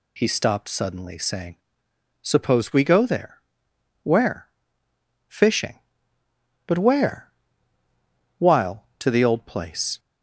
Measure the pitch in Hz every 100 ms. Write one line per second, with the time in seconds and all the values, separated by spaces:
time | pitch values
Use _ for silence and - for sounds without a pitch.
0 | _ - 113 - 117 104 - - 98 90
1 | 90 85 - 98 87 - _ _ _ _
2 | _ _ - - - 123 107 143 139 180
3 | 247 123 - - _ _ _ _ _ _
4 | - 175 247 - _ _ _ _ _ _
5 | _ _ _ - 208 - - - _ _
6 | _ _ _ _ _ _ - 170 214 285
7 | 247 - - _ _ _ _ _ _ _
8 | _ _ _ _ 175 143 92 101 _ _
9 | 135 120 123 113 - 101 82 - - -
10 | _ _